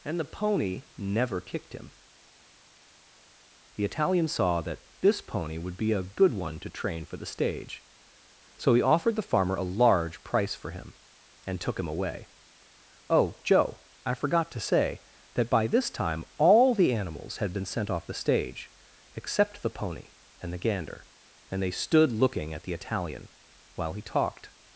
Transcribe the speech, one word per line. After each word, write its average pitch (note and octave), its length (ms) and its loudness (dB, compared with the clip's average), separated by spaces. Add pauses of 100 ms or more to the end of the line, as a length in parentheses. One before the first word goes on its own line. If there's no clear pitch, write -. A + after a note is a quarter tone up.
And E3 160 -4
the D#3 60 -2
pony C3 580 -2 (140)
never G#2 440 0
kicked - 320 -8
him. - 200 -14 (1800)
The G#2 80 0
Italian D#3+ 440 0
saw F2 340 0
that D#2+ 200 -8 (180)
this G#3 220 4
pony D#2+ 340 -4
would F2+ 200 -6
be A2 160 0
a G2 100 0
good C3 320 2
one E2 260 -4
to F2 100 -10
train E2 340 -4
for - 120 -10
the - 100 -10
stage, D#2+ 600 -4 (720)
so - 180 4
he A#2+ 80 6
offered E3 320 2
the G#3+ 80 -2
farmer F#2 320 2
a F#2 100 0
large F#2 600 2
price G#2 320 -2
for - 160 -10
him, - 240 -12 (500)
and F#2 160 -4
took - 180 -4
him E2+ 80 -4
away. E2 420 -4 (800)
"Oh, G#2 320 4
Joe, - 380 4 (260)
I B2+ 80 0
forgot D#3 380 0
to G#2+ 80 -6
say, G#2 420 0 (320)
that A#2 160 0
by A2+ 160 4
this G#3+ 240 0
time D#2+ 340 -2 (140)
all A3+ 340 6
the E3+ 220 4
animals F2 420 -4
had F#2+ 160 -2
been G2 140 -4
sent G#2 240 -4
off - 160 -2
the - 80 -8
stage D#2+ 580 -2 (420)
except - 460 -2
the - 160 -2
pony F2 360 -6 (280)
and E2+ 100 -6
the F2+ 80 -4
gander, F#2 480 -4 (440)
and G2 100 -2
they F#2 100 0
stood D#3 400 2
looking G2+ 440 0
at D2+ 80 -10
the F2+ 100 -6
Italian E2+ 560 -6 (460)
while E2 180 -4
he G#2+ 80 -8
talked. - 480 -4 (260)